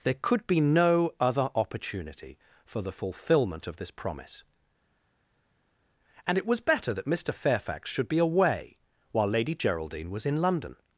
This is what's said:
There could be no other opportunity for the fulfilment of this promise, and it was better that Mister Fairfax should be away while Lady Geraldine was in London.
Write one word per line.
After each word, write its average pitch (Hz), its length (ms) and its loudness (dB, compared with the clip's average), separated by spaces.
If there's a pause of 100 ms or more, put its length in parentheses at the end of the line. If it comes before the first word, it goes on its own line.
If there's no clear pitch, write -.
There 131 180 0
could - 240 0
be 165 160 2
no 170 580 4
other 127 340 2
opportunity 82 840 -6 (260)
for - 160 -6
the 95 120 -6
fulfilment 98 760 0
of 82 80 -10
this - 140 -10
promise, - 540 -10 (1800)
and 180 120 2
it 190 80 -2
was 233 140 2
better 277 320 0
that - 160 -6
Mister 160 240 -2
Fairfax - 580 -2
should 127 160 -2
be 160 120 0
away 165 580 2 (340)
while 104 180 2
Lady 117 260 0
Geraldine 82 560 -4
was 101 140 -8
in 147 160 0
London. 165 360 -2 (200)